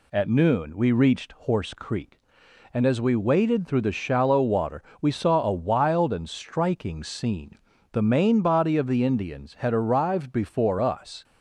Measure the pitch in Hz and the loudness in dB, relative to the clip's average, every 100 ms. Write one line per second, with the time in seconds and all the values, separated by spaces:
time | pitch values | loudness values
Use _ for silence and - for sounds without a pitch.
0 | _ 104 95 123 165 110 78 87 123 117 | _ -2 2 2 4 2 -4 -2 0 4
1 | 135 123 - - - 110 90 - - 104 | 4 2 -4 -10 -2 -2 -4 -14 -8 -8
2 | 71 _ _ _ - - - 123 127 120 | -8 _ _ _ -20 -20 -8 0 0 2
3 | 123 117 101 156 226 233 175 135 107 92 | 0 2 2 2 2 0 0 0 0 -4
4 | - 123 131 139 127 101 78 71 - - | -2 0 4 2 2 0 -2 -8 -18 -4
5 | 151 - 170 160 107 92 85 117 147 170 | -2 0 0 2 0 -2 0 2 2 2
6 | 165 92 82 - - - 175 180 98 80 | 0 -2 -6 -12 -8 -2 -2 -2 -6 -8
7 | - - 120 92 73 - _ _ _ 117 | -10 -6 -4 -4 -8 -20 _ _ _ 0
8 | 107 127 208 226 175 165 160 156 127 127 | 2 2 2 2 2 2 2 0 0 0
9 | 127 123 90 71 71 - 123 113 113 127 | 0 0 -4 -10 -16 -6 -2 0 0 0
10 | 165 190 135 120 104 - 110 92 120 85 | 0 -4 -4 -4 -4 0 0 0 -2 -4
11 | - - _ _ | -12 -20 _ _